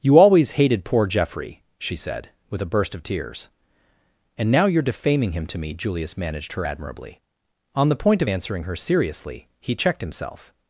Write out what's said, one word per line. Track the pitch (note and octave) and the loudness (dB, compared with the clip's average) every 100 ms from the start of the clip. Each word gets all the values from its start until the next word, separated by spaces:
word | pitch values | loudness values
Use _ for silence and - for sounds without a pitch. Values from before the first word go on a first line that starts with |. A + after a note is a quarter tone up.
"You | C3+ D3 | 8 8
always | G3+ F#3 C#3 | 10 8 4
hated | - C#3 A2 | 2 2 2
poor | - A#2+ | 2 0
Geoffrey," | G2+ G2+ E2 E2 C#2 - _ _ | 2 0 -2 -6 -12 -16 _ _
she | - | -8
said, | E2+ - A#1 - _ _ | -6 -4 -6 -12 _ _
with | G2 | -8
a | |
burst | F2 G#2+ F#2+ | -2 0 -2
of | F2+ | -6
tears. | - F#2 A#1+ - - _ _ _ _ _ _ _ _ - | -6 -6 -6 -12 -14 _ _ _ _ _ _ _ _ -4
"And | A2 | 2
now | C3+ | 4
you're | G3 E3 | 4 2
defaming | C3 - D3 D3 A2 | 0 -2 0 0 0
him | E2 D#2 | -2 -6
to | E2+ | -6
me!" | D#2 | -8
Julius | D#2 A2 E2+ D#2 - | -6 -6 -4 -6 -6
managed | E2+ D2+ - | -6 -6 -8
her | - | -6
admirably. | D#2 C#2+ C#2+ A#1+ B1+ - _ _ _ _ _ | -6 -6 -12 -12 -16 -20 _ _ _ _ _
On | C#3 D3 | 0 0
the | |
point | C#3+ G3+ G#3+ | 2 2 2
of | A#2+ | 0
answering | F#2+ - F#2+ | -2 -4 -6
her | E2+ F2 | -6 -6
seriously, | - F3 F2 D2 D2+ B1 _ _ | 0 0 0 -4 -10 -14 _ _
he | - A#2+ | -8 -2
checked | F3+ E3+ | -2 -4
himself. | E2 - - - - _ | -8 -6 -8 -12 -20 _